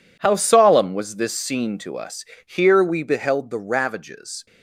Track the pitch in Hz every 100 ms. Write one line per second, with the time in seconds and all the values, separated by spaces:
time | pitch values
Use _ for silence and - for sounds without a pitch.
0 | _ _ 196 202 - 226 214 147 95 95
1 | 104 104 113 - - 127 117 101 90 62
2 | - - - - _ - 185 190 180 170
3 | 139 131 135 139 117 117 98 123 131 107
4 | 76 64 - - - _